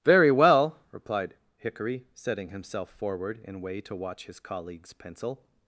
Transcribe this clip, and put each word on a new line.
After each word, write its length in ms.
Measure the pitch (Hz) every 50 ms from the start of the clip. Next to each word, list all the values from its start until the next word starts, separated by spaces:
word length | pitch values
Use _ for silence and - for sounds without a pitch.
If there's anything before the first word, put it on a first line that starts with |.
| _
"Very 280 | 143 175 190 165 143
well," 480 | 135 131 156 175 160 135 143 156 - _ _ _
replied 440 | - - _ - 107 101 95 85 _ _ _ _ _
Hickory, 480 | _ - 117 - - 107 117 127 127 127 _ _
setting 360 | - - 120 110 98 95 82
himself 380 | 101 98 92 - - 101 92 _
forward 520 | _ _ 107 101 95 90 92 101 110 117
in 180 | 110 - 98 92
way 200 | 90 92 92 101
to 160 | 104 - 107
watch 300 | 90 92 92 90 - -
his 120 | - 87 -
colleague's 540 | - - 98 90 85 87 87 82 85 -
pencil. 520 | - _ - 90 85 - - 120 135 _ _ _ _ _ _